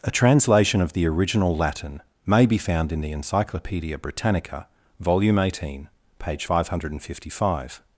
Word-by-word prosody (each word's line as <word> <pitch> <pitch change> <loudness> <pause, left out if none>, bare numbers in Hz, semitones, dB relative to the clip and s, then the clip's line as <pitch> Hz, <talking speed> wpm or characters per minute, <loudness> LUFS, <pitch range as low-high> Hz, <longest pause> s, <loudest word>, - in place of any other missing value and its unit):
A - - -3
translation 115 -7 +5
of 90 - -2
the 90 -2 0
original 90 +2 +1
Latin 75 -2 -4 0.2
may 110 +6 +6
be 115 -2 +2
found 80 -5 -2
in 80 -2 -4
the 75 0 -7
Encyclopaedia 80 0 -4
Britannica, - - -4 0.3
Volume 95 +4 +2
eighteen, 75 -7 -4 0.3
page - - -7
five 85 -1 0
hundred 80 -4 -6
fifty - - -10
five. - - -3
85 Hz, 150 wpm, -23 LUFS, 80-105 Hz, 0.3 s, may